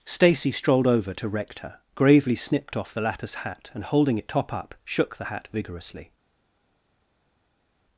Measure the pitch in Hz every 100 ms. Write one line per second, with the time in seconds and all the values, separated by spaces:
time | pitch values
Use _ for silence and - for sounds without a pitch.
0 | - - 180 156 139 - - 131 123 120
1 | 95 92 110 104 101 - - - _ -
2 | 135 147 135 117 - 143 - 113 95 -
3 | 110 - 107 - 110 90 - 110 98 147
4 | 143 110 - 143 135 104 - - - -
5 | - - 104 104 - 110 98 87 - 85
6 | 87 _ _ _ _ _ _ _ _ _
7 | _ _ _ _ _ _ _ _ _